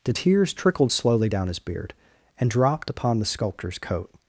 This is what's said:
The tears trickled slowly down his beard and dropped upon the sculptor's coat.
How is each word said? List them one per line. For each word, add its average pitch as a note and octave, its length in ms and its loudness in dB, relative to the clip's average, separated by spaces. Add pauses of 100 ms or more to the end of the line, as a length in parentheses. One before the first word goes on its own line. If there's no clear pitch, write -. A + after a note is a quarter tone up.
The B2 100 0
tears F#3+ 420 2
trickled C#3+ 400 2
slowly A2+ 380 2
down G2 200 0
his F2 120 -6
beard - 340 -8 (440)
and B2 140 0
dropped C3 380 2
upon A#2 320 0
the G#2+ 40 -2
sculptor's - 540 -6
coat. - 360 -6 (140)